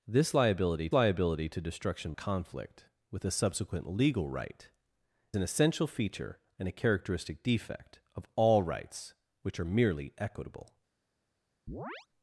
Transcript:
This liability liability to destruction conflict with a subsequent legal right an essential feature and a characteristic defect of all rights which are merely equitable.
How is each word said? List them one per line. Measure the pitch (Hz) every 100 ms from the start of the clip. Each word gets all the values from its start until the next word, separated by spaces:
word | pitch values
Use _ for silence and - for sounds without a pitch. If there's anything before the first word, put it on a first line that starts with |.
| -
This | 117 160
liability | 147 120 92 90 80 80
liability | 139 113 90 87 78 80
to | -
destruction | 82 - 101 85 82
conflict | 76 - 95 85 65 50 - _ _ _
with | 98
a | 95
subsequent | - - - 98 87
legal | - 95 143 117 71
right | 65 50 - - _ _ _ _ _ _ 101
an |
essential | 87 - 151 - 156
feature | - 104 - 55 - _ -
and | 92
a |
characteristic | - 120 98 - 87 - 78
defect | 123 113 - - - - _ -
of | -
all | - 113 107
rights | 85 57 50 - - _ _ _
which | 98 -
are |
merely | 85 104 117 76 71 -
equitable. | 104 - - - - _ _ _ _ _ _ _ _ _ - - - - _ _